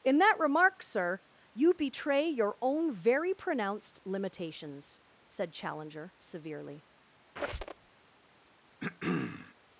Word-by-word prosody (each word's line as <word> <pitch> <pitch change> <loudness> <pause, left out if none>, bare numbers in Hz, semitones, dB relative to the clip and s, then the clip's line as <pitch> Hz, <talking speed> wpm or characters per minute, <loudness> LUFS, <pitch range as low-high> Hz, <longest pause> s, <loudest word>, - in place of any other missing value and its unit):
"In 265 +2 +5
that 400 +4 +8
remark, 350 +5 +5
sir, 190 - -2 0.3
you 320 - +5
betray 285 0 +1
your 225 -10 0
own 300 +6 +1
very 270 - +2
pronounced 215 - -4
limitations," 175 -7 -7 0.3
said 180 -6 -6
Challenger 155 +3 -9
severely. 155 -3 -12
225 Hz, 85 wpm, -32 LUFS, -, 0.3 s, that